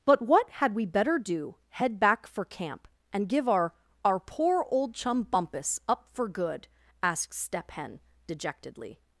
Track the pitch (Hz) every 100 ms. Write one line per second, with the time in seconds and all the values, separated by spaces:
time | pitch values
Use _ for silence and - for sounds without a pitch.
0 | - 277 226 359 494 - 262 208 208 196
1 | 233 330 196 170 139 - _ - 247 208
2 | 208 226 - - 180 - 165 - - _
3 | _ 202 196 269 247 190 170 _ _ _
4 | 202 190 - - 330 359 - 262 269 -
5 | 254 247 208 185 165 143 - - - 254
6 | _ - 226 185 170 147 - _ _ _
7 | 180 165 - - - 175 - - 143 -
8 | _ _ - 151 156 - 135 - 107 -
9 | _ _